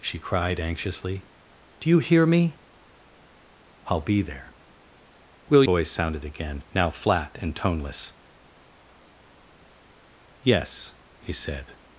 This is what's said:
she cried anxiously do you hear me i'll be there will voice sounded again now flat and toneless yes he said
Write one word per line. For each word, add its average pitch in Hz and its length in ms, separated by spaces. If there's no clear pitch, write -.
she - 180
cried 90 400
anxiously 92 680
do - 80
you 170 120
hear 165 260
me 170 320
i'll 85 160
be 104 220
there 67 320
will 143 160
voice 87 280
sounded 78 340
again 73 400
now 87 160
flat 87 500
and 80 140
toneless 78 580
yes - 520
he - 140
said - 440